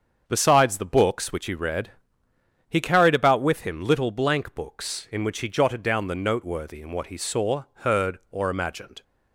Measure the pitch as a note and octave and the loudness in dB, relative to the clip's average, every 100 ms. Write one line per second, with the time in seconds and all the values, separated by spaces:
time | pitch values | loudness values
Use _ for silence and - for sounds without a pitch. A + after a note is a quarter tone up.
0 | _ _ _ A#2+ - C#3 C3+ G2+ F2+ C3 | _ _ _ 0 4 6 4 0 0 4
1 | F#2+ - - - - E2+ E2 E2 A#2 _ | 4 2 -6 -6 -6 -6 -4 -4 -6 _
2 | _ _ _ _ _ _ _ E3 - F3+ | _ _ _ _ _ _ _ -4 2 6
3 | E3+ C#3+ C#3 B2+ C#3+ D#3 G2+ D#2+ G2+ C#3+ | 6 6 4 4 2 -2 -4 -6 0 0
4 | B2+ G#2+ C3+ D3 - - - - - - | 0 0 0 0 -4 -10 -12 -10 -10 -10
5 | - G#2+ G#2+ - A2 A#2+ C3 A#2+ G#2+ A2 | -8 -4 -4 -4 -6 0 0 0 -2 -2
6 | G2 F2+ G2+ A#2 F2 E2+ D2+ D2+ D#2 F2 | -2 -2 -2 -2 -4 -8 -8 -14 -8 -8
7 | - F2 - A#2+ G#2 C#3 - _ B2+ G#2 | -8 -8 -4 -2 -2 -4 -6 _ 0 2
8 | F#2+ F2+ _ G2 F#2+ F#2 E2+ - - - | 0 -4 _ -4 -2 -2 -4 -8 -18 -20
9 | _ _ _ | _ _ _